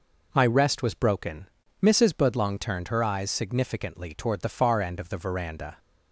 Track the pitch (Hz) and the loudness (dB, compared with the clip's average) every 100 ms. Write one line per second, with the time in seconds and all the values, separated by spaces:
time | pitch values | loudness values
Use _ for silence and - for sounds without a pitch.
0 | _ _ _ 139 123 123 143 - 117 - | _ _ _ 2 4 6 4 2 -4 2
1 | 113 98 85 78 - _ _ _ 196 208 | 2 2 -4 -10 -14 _ _ _ 4 6
2 | 220 - 135 113 101 101 - 90 90 117 | 2 4 0 2 -2 -2 -4 -4 -2 -2
3 | 113 98 98 - 98 120 127 - 90 85 | 0 -2 -4 -6 -2 -2 -2 -4 -8 -8
4 | 87 - 120 101 107 - 123 110 90 90 | -12 -6 -4 -2 -4 0 2 2 0 -4
5 | 87 95 95 92 85 78 73 - _ _ | -8 -6 -4 -4 -4 -8 -12 -14 _ _
6 | _ | _